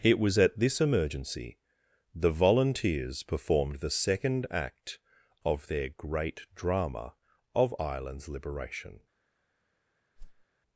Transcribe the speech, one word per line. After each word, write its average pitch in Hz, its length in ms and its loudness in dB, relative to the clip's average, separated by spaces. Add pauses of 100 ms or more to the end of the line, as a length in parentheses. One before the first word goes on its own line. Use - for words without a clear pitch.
It 110 140 8
was 104 220 2
at 92 180 6
this 123 240 2
emergency 73 760 -2 (540)
the 85 180 2
Volunteers 90 880 2
performed 71 560 0
the 76 140 -6
second 127 580 -2
act - 480 -8 (480)
of 76 220 -2
their 71 220 -4
great 78 560 -6 (100)
drama 82 600 -4 (380)
of 123 260 2
Ireland's 67 500 -6
liberation. 67 720 -8 (1800)